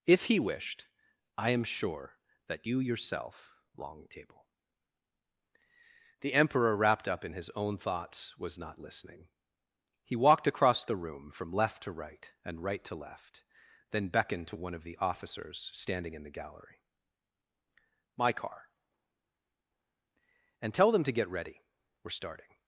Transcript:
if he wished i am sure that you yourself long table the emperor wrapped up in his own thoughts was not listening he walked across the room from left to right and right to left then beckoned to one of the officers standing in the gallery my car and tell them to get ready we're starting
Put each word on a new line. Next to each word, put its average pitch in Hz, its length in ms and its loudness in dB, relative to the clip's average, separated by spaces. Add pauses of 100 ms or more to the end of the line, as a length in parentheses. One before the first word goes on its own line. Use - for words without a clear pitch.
if 175 200 6
he 220 140 4
wished - 480 -4 (500)
i 117 140 2
am 120 120 2
sure 78 540 -6 (300)
that 80 200 -6
you 123 140 -2
yourself 113 760 -6 (200)
long 71 320 -14
table - 400 -20 (1700)
the 143 120 -2
emperor 127 420 4
wrapped 107 320 4
up 92 160 -2
in 85 100 -8
his 87 180 -8
own 104 260 -2
thoughts - 600 -6
was 87 200 -6
not 80 220 -12
listening 80 500 -10 (760)
he - 120 -4
walked 143 320 8
across 131 360 6
the 110 140 -2
room 76 340 -10
from 85 220 -8
left 107 300 0
to 101 80 -8
right 78 420 -12 (100)
and 82 200 -8
right 98 220 -4
to - 100 -8
left - 480 -16 (480)
then 101 180 0
beckoned 90 400 0
to - 60 -8
one 87 180 -6
of 82 100 -10
the 85 140 -12
officers - 760 -6
standing 87 400 -4
in 76 100 -14
the 73 60 -14
gallery - 520 -14 (1400)
my 120 160 4
car - 380 -10 (1900)
and 110 120 -2
tell 202 180 8
them 196 120 4
to 139 80 2
get 110 180 0
ready 82 320 -6 (420)
we're 87 60 -8
starting - 460 -10 (120)